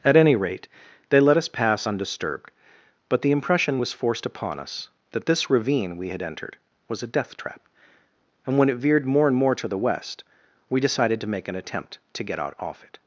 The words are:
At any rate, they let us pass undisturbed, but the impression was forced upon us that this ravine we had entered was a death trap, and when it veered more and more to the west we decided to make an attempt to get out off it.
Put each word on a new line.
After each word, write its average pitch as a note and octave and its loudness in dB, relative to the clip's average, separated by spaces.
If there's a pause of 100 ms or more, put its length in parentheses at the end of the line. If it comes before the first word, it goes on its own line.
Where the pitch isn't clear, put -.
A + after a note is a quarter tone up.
At C#3 4
any D#3 8
rate, F#2+ -4 (420)
they C#3 6
let C#3+ 6
us E3 -2
pass A2 0
undisturbed, F#2 -6 (580)
but B2+ 0
the C#3+ 2
impression C#3+ 0
was B2 -4
forced A#2 -2
upon E2 -6
us - -14 (220)
that A2+ -6
this - 0
ravine A2+ 0
we F2+ -6
had F2+ -6
entered D#2+ -10 (320)
was A2+ -6
a A#2 -10
death B2+ -4
trap, - -14 (840)
and C3+ 2
when C#3 6
it B2 -2
veered C#3+ 2
more C#3 2
and C3+ 2
more C3 2
to - -10
the G2 -4
west - -4 (460)
we C3 0
decided A#2 0
to A2 -6
make G#2 -6
an F#2 -8
attempt - -8 (160)
to - -8
get F#2+ -8
out D2 -8
off - -10
it. - -20 (120)